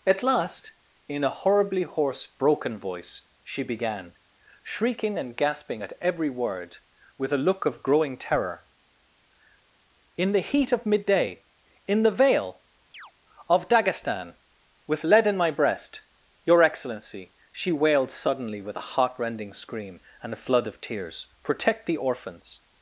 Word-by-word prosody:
At 190 +2 +3
last, 265 - 0 0.3
in 145 0 -4
a 135 - -1
horribly 195 -1 +3
hoarse, 145 -6 -2
broken 130 -7 0
voice, 90 -3 -7 0.2
she - - -5
began, 110 -8 -5 0.5
shrieking 220 -2 -1
and 120 -2 -7
gasping 150 -7 -1
at 100 - -8
every 170 -4 0
word, 95 -9 -5 0.4
with 135 +1 -3
a 140 -1 +1
look 190 +1 +1
of - - -2
growing 140 -1 +2
terror. - - -2 1.5
"In 185 +3 +1
the 200 - +4
heat 275 +6 +1
of 240 -1 +1
midday! 205 -2 +1 0.4
in 205 +3 +2
the 225 -1 +5
vale! 265 +4 +3 0.9
of 180 +1 +3
Dagestan! 190 - +2 0.5
With 155 +1 -1
lead 215 +6 +7
in 205 -2 +2
my 170 -3 +3
breast!" 145 - 0 0.5
"Your 170 0 +8
excellency!" 110 - -1 0.2
she 185 - -1
wailed 150 -4 +3
suddenly 110 -6 -2
with 105 0 -9
a - - -9
heart 125 -1 +2
rending 110 -4 -5
scream 100 -5 -7 0.2
and - - -7
a - - -11
flood - - +3
of - - -10
tears, - - -7
"protect 225 0 +1
the 165 - 0
orphans! 125 - -5
150 Hz, 145 wpm, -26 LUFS, 120-195 Hz, 1.5 s, Your